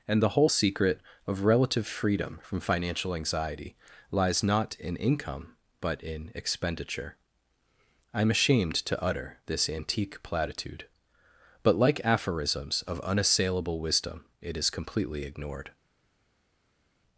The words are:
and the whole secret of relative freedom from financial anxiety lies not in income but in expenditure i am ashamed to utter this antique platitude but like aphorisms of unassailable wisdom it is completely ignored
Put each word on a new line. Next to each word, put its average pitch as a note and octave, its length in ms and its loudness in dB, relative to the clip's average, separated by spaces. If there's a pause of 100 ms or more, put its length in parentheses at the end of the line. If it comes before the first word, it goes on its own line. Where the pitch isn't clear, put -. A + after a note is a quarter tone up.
and G#2+ 140 4
the G#2 80 6
whole D3 200 6
secret G2 540 2 (260)
of G2 180 -2
relative A#2 420 4
freedom G2+ 560 -2
from F#2 180 -4
financial F2 540 -2
anxiety D#2 600 -4 (360)
lies F#2 320 2
not G#2 360 0
in F2 180 -6
income G2 560 -2 (280)
but D#2+ 200 -2
in D#2+ 340 -8
expenditure - 840 -6 (960)
i A2+ 80 0
am A2 100 6
ashamed G#2 440 4
to - 280 -2
utter F2 440 -4
this - 220 0
antique - 540 -4
platitude - 640 -4 (760)
but G2 140 6
like B2 280 4
aphorisms E2 840 0
of F2+ 140 -6
unassailable F#2 800 0
wisdom D#2+ 440 -2 (160)
it E2 160 -6
is - 140 -2
completely D2+ 540 -4
ignored C#2+ 460 -8 (1500)